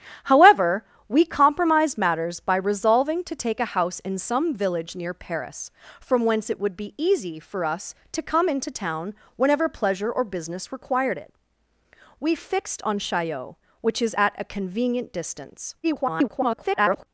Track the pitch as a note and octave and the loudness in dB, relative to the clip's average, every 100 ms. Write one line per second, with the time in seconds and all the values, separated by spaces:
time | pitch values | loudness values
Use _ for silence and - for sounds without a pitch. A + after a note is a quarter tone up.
0 | - - - C4+ F#4 G4 F3 G3 _ _ | -20 -14 4 10 10 8 2 0 _ _
1 | _ B3+ E4+ - C#4+ D4 E4+ D#4 D#4 - | _ 2 2 4 4 6 2 4 2 0
2 | F#3 D#3+ E3 F3 - F#3 F#3+ G3+ A3 A#3 | 0 0 -2 -4 0 0 0 0 4 4
3 | C#4 E4+ F4+ D4+ A#3 A3 A#3 F#3+ F3 - | 2 -2 -4 -6 -4 -4 -2 0 -2 -4
4 | - F#3+ - B3 E4+ G#3+ G3 E3+ E3 F#3 | -6 -6 -2 -2 -2 0 -2 -2 -6 -8
5 | E3+ F3+ - E3 B2+ - - _ - - | -8 -8 -6 -6 -6 -12 -16 _ -20 -20
6 | - B3 A3+ A3 - - G3+ F3+ G#3 - | 0 2 4 0 -2 -2 -2 -4 -10 -4
7 | E4+ F#4 F#3 D#3 - G3 D#3+ E3+ - - | 0 0 0 -10 -8 -4 -2 -4 -8 -18
8 | _ - - D#4+ F4 C#4 C#4 - F#3 D#3+ | _ -10 -2 0 2 -2 -6 -6 -6 -4
9 | F3+ G#3 _ - C4+ C#4+ D#4+ - G3+ F#3+ | -8 -12 _ 0 2 2 0 0 -2 0
10 | G#3 - A3+ F3+ D#3+ F3+ - C4 - B3+ | -2 -2 -2 -4 -6 -10 -10 -12 -4 -2
11 | C4 E3 - _ _ _ _ _ _ _ | 0 -4 -10 _ _ _ _ _ _ _
12 | - _ D#4 E4 - F#4+ - - G#3+ G3+ | -20 _ -2 -2 -2 -4 -2 -6 -4 -2
13 | - F#3 E3 C#3 C3 - _ _ A3+ A3+ | -2 -2 -2 -6 -8 -16 _ _ -2 0
14 | A3+ G#3 G3+ - G#3 G#3+ F#3+ F#3+ B3 B3 | -2 2 0 0 -8 -6 -6 -2 -2 -2
15 | - F3 D#3+ - C#3 - - - E4 D4+ | -4 -8 -8 -12 -14 -14 -16 -4 -4 -2
16 | C4+ D#4+ C4+ - B3+ A3+ - G4 G#3 D4+ | -2 0 -2 0 -2 -2 -4 0 0 0
17 | - | -6